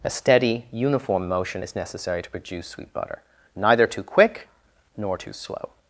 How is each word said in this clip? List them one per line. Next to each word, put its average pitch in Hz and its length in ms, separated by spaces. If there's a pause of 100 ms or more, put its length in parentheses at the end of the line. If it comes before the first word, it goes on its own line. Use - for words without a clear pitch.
A - 60
steady 120 600
uniform 113 560
motion 92 340
is - 160
necessary 87 480
to - 80
produce 90 380
sweet - 260
butter; - 300 (320)
neither 110 320
too - 160
quick - 440 (480)
nor 95 220
too - 160
slow. - 380 (200)